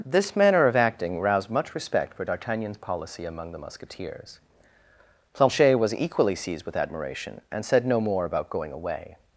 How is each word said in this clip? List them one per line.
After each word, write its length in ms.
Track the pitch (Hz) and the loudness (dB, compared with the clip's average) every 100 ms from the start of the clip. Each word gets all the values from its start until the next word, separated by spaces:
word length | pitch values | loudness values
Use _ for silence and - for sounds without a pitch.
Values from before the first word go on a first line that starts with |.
This 300 | - 185 202 | 2 0 2
manner 300 | 202 202 185 | 4 6 8
of 100 | 135 | 6
acting 460 | 123 117 - 87 87 | 6 2 0 -4 0
roused 300 | 98 101 104 | 2 2 0
much 240 | 123 156 | -4 -4
respect 400 | 160 - 98 69 | -10 -2 -2 -2
for 100 | - | -8
D'Artagnan's 540 | 95 87 - 113 107 101 | -6 -6 -6 -6 -6 -10
policy 480 | - 87 82 - | -8 -8 -8 -10
among 260 | 85 82 82 | -10 -10 -12
the 80 | 82 | -12
Musketeers. 800 | 73 - - - 87 - - - _ _ _ _ _ _ _ _ _ | -14 -16 -18 -12 -12 -12 -18 -20 _ _ _ _ _ _ _ _ _
Planchet 440 | - 131 - 139 131 | 4 4 8 6 6
was 160 | 110 | 2
equally 440 | 113 127 - 110 90 | 0 -2 2 0 0
seized 280 | - 80 | -6 -8
with 120 | 85 82 | -6 -4
admiration, 640 | 73 82 69 67 - - _ | -4 -4 -8 -8 -12 -14 _
and 140 | 107 | -10
said 200 | 104 127 | 0 2
no 160 | 123 120 | 2 0
more 240 | 110 95 | 0 -2
about 240 | 87 80 73 | -2 -4 -4
going 240 | 90 78 | -6 -6
away. 460 | 71 85 80 - 82 _ | -8 -8 -8 -10 -20 _